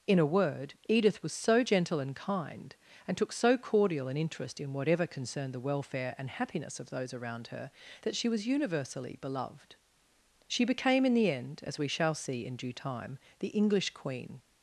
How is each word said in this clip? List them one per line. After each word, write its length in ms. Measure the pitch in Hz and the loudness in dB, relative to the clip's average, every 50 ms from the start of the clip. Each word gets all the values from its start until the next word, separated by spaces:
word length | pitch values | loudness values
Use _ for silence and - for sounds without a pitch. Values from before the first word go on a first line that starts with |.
| _ | _
In 100 | - 202 | 6 6
a 80 | 180 156 | 6 6
word, 480 | 143 160 196 190 147 131 127 139 139 - _ _ - | 6 4 4 4 2 0 -4 -10 -10 -12 _ _ 2
Edith 320 | 220 233 208 208 - - | 4 6 6 4 4 2
was 100 | - 156 | -8 -8
so 320 | - - - - 226 240 262 | -6 -2 4 4 6 6 6
gentle 360 | - 214 185 175 - 175 147 | 4 4 2 4 2 0 -2
and 160 | 131 135 131 | -2 -4 -6
kind, 600 | - - - 202 185 147 - - 113 - 143 - _ _ - - - - | -8 -4 -4 -2 -2 -4 -6 -10 -14 -14 -16 -18 _ _ -20 -20 -14 -6
and 80 | - 185 | -4 -2
took 160 | - 220 - | -2 -2 -2
so 240 | - - - 233 254 | 0 4 4 4 4
cordial 520 | 247 - - - 208 202 196 165 143 127 | 4 2 2 4 4 4 4 2 -2 -2
an 100 | 131 131 | -2 -2
interest 420 | 147 160 160 - - 131 127 - - | -2 -2 -2 -2 -6 -8 -8 -8 -8
in 140 | 147 139 135 | -8 -6 -4
whatever 320 | 139 135 151 170 165 175 | 0 2 2 4 4 2
concerned 480 | 151 - 143 127 113 - 147 135 131 127 | -4 -4 -8 -8 -6 -6 -6 -6 -6 -6
the 60 | 127 | -4
welfare 560 | 120 143 143 143 135 - - 135 127 127 - | -2 -2 -2 -2 -4 -4 -6 -4 -4 -4 -6
and 120 | - 131 127 | -6 -10 -10
happiness 500 | - - 240 - - 165 - - - - | -6 -6 -6 -4 -4 -6 -6 -6 -10 -12
of 100 | 131 - | -10 -8
those 240 | - 131 127 123 131 | -6 -6 -6 -6 -8
around 340 | 120 120 120 117 117 117 | -8 -8 -8 -8 -8 -10
her, 240 | - 127 120 123 135 _ - - - - - - | -10 -10 -10 -10 -12 _ -20 -20 -20 -20 -6 -6
that 120 | 220 208 | -4 -4
she 140 | - - 240 | 0 0 0
was 180 | 226 214 202 | 0 0 0
universally 720 | 240 269 285 302 208 165 147 131 - - 135 123 123 139 131 | 0 0 0 0 0 0 -2 -2 -4 -6 -8 -8 -8 -10 -8
beloved. 560 | - 135 135 131 120 117 - 139 - _ - _ _ _ _ _ _ _ _ _ _ _ _ _ _ | -6 -4 -4 -4 -4 -6 -8 -16 -20 _ -20 _ _ _ _ _ _ _ _ _ _ _ _ _ _
She 180 | _ - - 240 | _ 0 0 2
became 400 | 220 254 - - 269 262 262 262 | 2 2 2 4 4 4 6 6
in 80 | 262 240 | 6 6
the 160 | 233 220 180 | 6 4 4
end, 320 | 143 123 123 135 151 - - | 2 0 -4 -8 -10 -10 -8
as 140 | - - | -8 -4
we 100 | - 147 | -4 -2
shall 280 | 135 - - 170 160 156 | -2 0 2 2 2 2
see 300 | - - - 135 120 104 | -2 -4 -4 -4 -4 -4
in 100 | 120 127 | -6 -8
due 180 | 120 - 123 120 | -6 -6 -8 -8
time, 460 | - - 139 127 117 98 101 135 - _ - _ _ | -6 -6 -6 -6 -6 -8 -10 -12 -14 _ -20 _ _
the 100 | - 202 | -6 -2
English 420 | - 214 208 214 208 190 - - | 2 4 4 4 4 2 2 -2
queen. 500 | - - - 151 131 123 - - - 127 _ _ _ _ | -8 -6 -6 -6 -6 -6 -8 -12 -14 -16 _ _ _ _